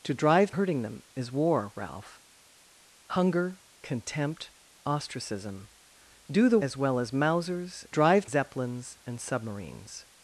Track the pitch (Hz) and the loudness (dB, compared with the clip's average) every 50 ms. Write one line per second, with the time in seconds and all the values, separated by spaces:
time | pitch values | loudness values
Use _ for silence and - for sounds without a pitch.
0 | - - 139 113 156 151 160 180 202 196 - 175 202 185 165 131 113 107 110 - | -4 -4 -2 2 4 6 8 6 6 4 2 -2 0 0 0 -2 -2 -4 -8 -10
1 | - _ _ 135 123 120 127 139 156 170 165 123 104 101 - - 101 82 67 95 | -16 _ _ -8 -8 -4 -2 0 2 4 4 2 0 -2 -8 -10 -10 -8 -10 -14
2 | - - - - - _ _ - _ _ _ _ - _ _ - - - - _ | -14 -16 -20 -20 -20 _ _ -20 _ _ _ _ -20 _ _ -20 -20 -20 -20 _
3 | _ - - 185 180 185 170 175 175 185 185 - _ _ _ _ - - 143 117 | _ -4 0 2 2 4 2 2 -2 -2 -6 -12 _ _ _ _ -8 -6 -6 -6
4 | - - - 151 147 147 160 - - - - _ _ _ _ _ _ 143 147 147 | -6 -6 -4 -4 -4 -4 -4 -8 -14 -18 -18 _ _ _ _ _ _ -2 -2 -2
5 | - - - 165 - - 110 98 98 104 98 95 101 - - _ _ _ _ _ | -4 -8 -10 -10 -8 -8 -8 -8 -8 -10 -12 -12 -16 -20 -20 _ _ _ _ _
6 | - - - - _ - 139 196 240 254 233 220 165 131 - 135 139 135 131 123 | -20 -20 -20 -20 _ -2 2 4 4 6 6 4 4 0 -2 -2 0 0 2 0
7 | 123 110 120 135 147 156 165 175 170 175 180 175 180 180 - - - - - 156 | 0 0 0 0 2 2 2 0 -2 -4 -6 -6 -8 -10 -12 -16 -16 -4 2 4
8 | 151 160 185 208 196 - - 143 135 - - 135 127 123 123 123 123 - - - | 6 8 6 6 4 2 0 0 0 0 -4 -4 -4 -4 -6 -8 -10 -12 -18 -14
9 | - 123 120 117 - - 135 120 110 110 101 101 92 73 62 55 101 110 - - | -12 -10 -10 -10 -6 -6 -6 -4 -4 -6 -10 -10 -10 -12 -14 -16 -16 -16 -16 -18
10 | - - _ _ | -18 -20 _ _